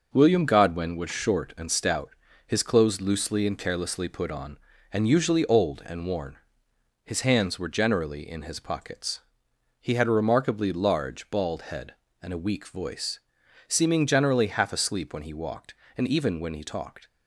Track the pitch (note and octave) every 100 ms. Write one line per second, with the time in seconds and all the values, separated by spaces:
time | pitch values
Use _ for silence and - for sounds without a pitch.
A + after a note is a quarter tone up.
0 | _ B2+ D3+ F3+ D3+ G#2+ G2 E2 E2+ E2+
1 | E2+ - - F#2 - - E2 - F#2+ D#2+
2 | C2 _ _ _ _ A2 - A#2 A2 G2
3 | G2 G2+ - G#2+ G#2 G2+ F#2 F2+ F2+ -
4 | F2 - E2+ D2 C#2+ C#2+ _ _ _ G2+
5 | A2 E3 E3 E3 D#3+ A2+ E2 C2+ - E2+
6 | F2 F2 C#2+ - _ _ _ _ _ _
7 | - A2 C3 B2 F#2+ - E2+ F2+ A2 G2
8 | D#2 D2 - E2 D2+ D2+ - D2+ - -
9 | - - _ _ _ _ _ _ - A#2+
10 | A#2 A2 G#2+ A#2+ C3 G#2+ G2+ F2 G2+ E2
11 | C2+ - - G#2 F2+ D#2+ - D#2+ - _
12 | _ _ F#2 F2 F#2 G2 - G2 D#2+ -
13 | - - _ _ _ - _ - E3 E3
14 | C#3+ C#3 C#3 B2+ G#2 - G2 E2+ - G2+
15 | D2+ D#2+ D#2+ D2+ D#2+ - - - - -
16 | B2 D3+ C3+ E2+ E2 D#2 D2+ G2+ C2+ -
17 | - _